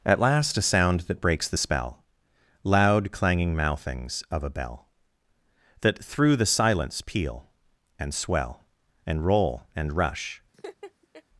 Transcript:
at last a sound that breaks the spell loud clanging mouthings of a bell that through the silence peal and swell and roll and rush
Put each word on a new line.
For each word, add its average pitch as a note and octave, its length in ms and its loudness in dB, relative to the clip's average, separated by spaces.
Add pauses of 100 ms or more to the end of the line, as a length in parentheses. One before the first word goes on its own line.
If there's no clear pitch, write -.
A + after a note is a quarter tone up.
at G2 140 4
last C#3+ 380 2
a A2 40 0
sound F2+ 400 4
that F2 200 -6
breaks E2 260 0
the F2 100 -4
spell B1+ 500 -4 (580)
loud G2+ 480 4
clanging F2 440 0
mouthings C#2+ 760 -4
of D#2 120 -4
a C#2+ 60 -6
bell B1+ 400 -10 (920)
that G#2+ 220 0
through D3 340 2
the A2+ 80 2
silence G2 560 0
peal C#2+ 480 -6 (500)
and C#2+ 160 -6
swell C2+ 500 -4 (400)
and D#2 200 -2
roll F2 380 2 (120)
and D2+ 200 -4
rush - 460 -4 (1000)